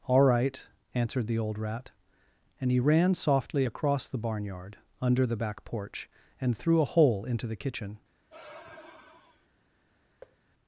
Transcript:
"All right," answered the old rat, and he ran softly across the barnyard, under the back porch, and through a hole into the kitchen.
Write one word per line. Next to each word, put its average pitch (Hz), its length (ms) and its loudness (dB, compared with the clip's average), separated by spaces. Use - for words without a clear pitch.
"All 131 160 6
right," 127 420 2
answered 120 320 0
the 113 100 0
old 107 220 -4
rat, 110 320 -8
and 127 120 0
he 127 80 4
ran 160 380 4
softly 139 520 0
across 139 460 -2
the 127 100 -6
barnyard, 104 580 -6
under 127 240 4
the 117 120 -2
back 107 260 -6
porch, - 460 -10
and 123 160 0
through 165 240 2
a 143 120 -2
hole 117 320 4
into 120 220 -4
the 110 100 -6
kitchen. 104 420 -8